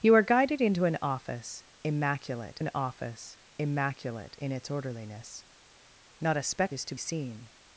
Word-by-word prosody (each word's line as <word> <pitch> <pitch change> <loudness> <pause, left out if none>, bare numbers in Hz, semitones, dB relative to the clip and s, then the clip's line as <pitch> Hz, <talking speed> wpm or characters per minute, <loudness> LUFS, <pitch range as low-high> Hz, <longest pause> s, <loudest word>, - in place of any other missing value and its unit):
You 225 0 +11
are 220 - +11
guided 265 +6 +5
into 195 -6 +5
an 170 - +3
office 130 -4 -4 0.2
immaculate 140 -6 -1
an 155 - -2
office 115 -6 -5 0.2
immaculate 140 -6 -2
in 140 -1 -3
its 130 0 -6
orderliness. 115 -6 -7 0.7
Not 160 -1 +3
a 145 - +1
speck 185 +6 +1
is 130 -3 -4
to - - -6
seen. 125 -7 -5
140 Hz, 145 wpm, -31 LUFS, 120-160 Hz, 0.7 s, You